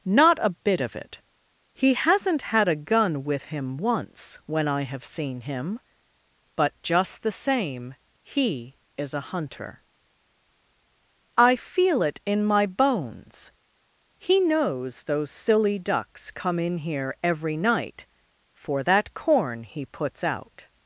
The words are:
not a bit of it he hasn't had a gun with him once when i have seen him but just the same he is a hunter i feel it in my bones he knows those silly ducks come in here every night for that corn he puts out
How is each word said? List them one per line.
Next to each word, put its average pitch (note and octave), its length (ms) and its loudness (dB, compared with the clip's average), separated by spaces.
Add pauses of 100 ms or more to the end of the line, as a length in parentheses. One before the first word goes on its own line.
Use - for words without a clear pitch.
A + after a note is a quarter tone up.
not D4 380 6
a G#3 80 2
bit F#3 320 0
of A#2+ 140 -4
it - 240 -12 (540)
he C4+ 200 2
hasn't E4+ 600 0
had A3 140 4
a E3 80 2
gun D#3 480 0
with C#3+ 220 -2
him C3+ 320 -6
once G3 680 -4
when D#3 220 0
i C#3+ 140 0
have C3+ 240 -8
seen C3 360 -6
him C#3+ 380 -6 (760)
but D3+ 260 0
just F3 420 -2
the A3 80 0
same C#3+ 640 -4 (300)
he C#3+ 520 -4 (220)
is C#3+ 160 -6
a C#3+ 160 -6
hunter - 540 -8 (1500)
i B3 180 8
feel F4+ 460 2
it D3+ 240 0
in G#3 180 2
my G#3 220 4
bones F#3+ 840 -2 (680)
he F#4+ 220 2
knows A3+ 640 0
those D3 280 -2
silly G#3+ 480 2
ducks F3+ 520 -4
come F3 280 -2
in F3 200 -2
here C#3+ 440 -4
every D#3+ 340 -2
night F3+ 480 -2 (480)
for C#3 300 -4
that F#3+ 320 4
corn C#3 480 2
he C3+ 220 -8
puts - 380 -4
out - 440 -6 (180)